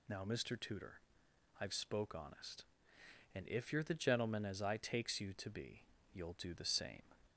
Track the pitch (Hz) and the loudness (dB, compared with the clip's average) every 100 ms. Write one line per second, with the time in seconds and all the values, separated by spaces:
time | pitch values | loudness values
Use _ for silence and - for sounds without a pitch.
0 | - 98 98 120 - 120 - 98 - - | -4 -4 0 0 0 -2 -2 -4 -6 -12
1 | - - - _ _ - 101 - - 107 | -20 -20 -20 _ _ -4 -2 -2 0 2
2 | 107 82 73 - - - - - - - | 2 -2 -6 -10 -12 -12 -16 -20 -20 -20
3 | - - - 98 92 117 - 147 156 160 | -18 -18 -8 -8 0 0 2 0 2 4
4 | - 120 113 107 104 95 101 110 - 120 | 6 8 6 4 0 2 2 2 2 0
5 | 113 - 101 95 117 104 65 - - - | 0 -2 -2 -4 -6 -6 -8 -12 -20 -20
6 | - 95 85 90 180 165 - - - - | -14 -6 -6 -4 -4 -2 2 2 0 -8
7 | - - - | -16 -20 -20